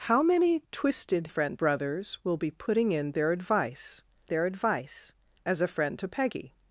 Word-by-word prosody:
How 235 Hz, +4 st, +5 dB
many 345 Hz, -2 st, +4 dB
twisted 190 Hz, -, 0 dB
friend 150 Hz, -2 st, -2 dB
brothers 150 Hz, +4 st, 0 dB
will 175 Hz, -3 st, 0 dB
be 160 Hz, -1 st, -2 dB
putting 220 Hz, +6 st, +1 dB
in 145 Hz, -2 st, -2 dB
their 155 Hz, +2 st, +2 dB
advice 180 Hz, -, -2 dB, 0.3 s
their 165 Hz, +1 st, +1 dB
advice, 190 Hz, -, -3 dB, 0.3 s
as 180 Hz, 0 st, 0 dB
a 180 Hz, -, +4 dB
friend 150 Hz, -4 st, -2 dB
to 190 Hz, -1 st, -5 dB
Peggy? 265 Hz, +1 st, -3 dB
180 Hz, 160 wpm, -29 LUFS, 155-225 Hz, 0.3 s, How